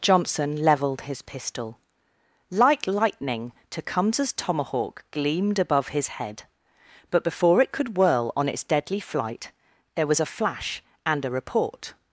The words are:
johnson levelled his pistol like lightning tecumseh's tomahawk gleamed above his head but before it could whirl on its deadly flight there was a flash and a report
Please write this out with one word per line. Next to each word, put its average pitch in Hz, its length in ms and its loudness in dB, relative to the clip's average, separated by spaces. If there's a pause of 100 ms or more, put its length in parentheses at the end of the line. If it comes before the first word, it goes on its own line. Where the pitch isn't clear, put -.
johnson 151 600 2
levelled 139 380 2
his 143 200 -8
pistol - 560 -10 (720)
like 247 380 4
lightning 139 640 -2 (180)
tecumseh's 220 640 0
tomahawk 135 800 -4
gleamed 175 480 0
above 147 300 2
his 143 200 -2 (100)
head 107 240 -10 (680)
but - 140 2
before 175 360 4
it 262 100 2
could 240 260 -4
whirl 131 400 4
on 139 100 0
its - 160 -4
deadly 160 360 -2
flight 120 520 -6 (440)
there 160 120 0
was 151 120 2
a 156 60 2
flash - 560 -6 (240)
and 147 200 0
a 127 60 -2
report - 640 -2 (200)